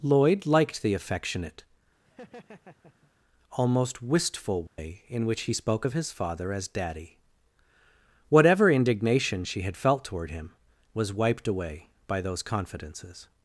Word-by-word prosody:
Lloyd 145 +6 +4
liked 155 0 +3
the 105 -2 +1
affectionate, 85 -2 -6 1.9
almost 125 0 0
wistful 120 - -1
way 80 +3 -15
in 115 -2 -4
which 115 0 -2
he 115 - -2
spoke 110 +1 -2
of 140 0 -2
his 165 -1 -3
father 90 +3 -6
as 100 -1 -5
Daddy. 80 -5 -8 1.1
Whatever 175 +7 +8
indignation 120 - +2
she 100 +3 -5
had 95 -2 -6
felt 135 +3 +2
toward 85 -6 -8
him 80 +1 -12 0.4
was 110 -2 -2
wiped 115 +3 -1
away 90 -7 -5 0.2
by 95 -1 -3
those 90 -2 -5
confidences. 90 -4 -9
110 Hz, 130 wpm, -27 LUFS, 90-130 Hz, 1.9 s, Whatever